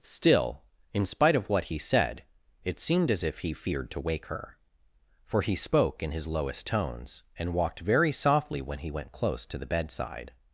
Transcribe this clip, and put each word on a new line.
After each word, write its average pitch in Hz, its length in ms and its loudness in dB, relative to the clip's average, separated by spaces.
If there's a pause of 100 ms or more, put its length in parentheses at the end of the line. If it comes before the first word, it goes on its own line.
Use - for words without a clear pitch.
Still, 80 600 2 (320)
in 101 100 2
spite 156 300 4
of 107 140 0
what 98 160 2
he 80 120 -4
said, 76 460 2 (400)
it 90 160 -4
seemed 170 320 2
as 92 120 0
if 78 160 -2
he 82 140 -4
feared 69 380 -4
to - 80 -4
wake 78 300 -4
her; - 300 -10 (680)
for 104 160 0
he 95 140 0
spoke 107 460 2
in 78 100 -4
his 78 140 -4
lowest 78 400 -2
tones, 65 580 -4 (140)
and 87 160 -2
walked 85 260 0
very 135 320 2
softly 143 500 2
when 69 160 -6
he 78 120 -6
went 73 220 -8
close 90 360 -2
to - 100 -8
the 65 80 -8
bedside. 65 680 -4 (220)